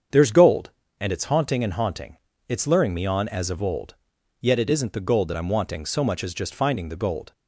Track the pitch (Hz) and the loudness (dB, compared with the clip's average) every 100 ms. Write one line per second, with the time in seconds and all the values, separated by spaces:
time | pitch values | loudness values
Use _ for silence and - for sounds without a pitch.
0 | _ 143 135 110 175 - - _ _ _ | _ 4 6 8 8 6 -6 _ _ _
1 | 98 92 - 151 143 127 113 85 110 - | -4 -4 0 0 0 -2 -2 -2 -4 -4
2 | 65 - _ _ - 123 143 175 123 85 | -14 -18 _ _ -8 -6 0 2 2 -2
3 | 95 95 107 92 90 85 98 73 50 - | -2 -2 -2 -4 -6 -4 -4 -4 -8 -20
4 | _ _ _ _ 120 120 117 151 123 107 | _ _ _ _ 0 0 0 -2 -2 -6
5 | 95 117 85 82 87 107 92 82 76 - | 0 0 0 -4 -2 -2 -4 -8 -6 -4
6 | 135 90 92 - 92 - 139 123 82 82 | -2 -2 -8 -8 -10 -4 -2 -2 -6 -6
7 | 101 82 - _ | -4 -4 -10 _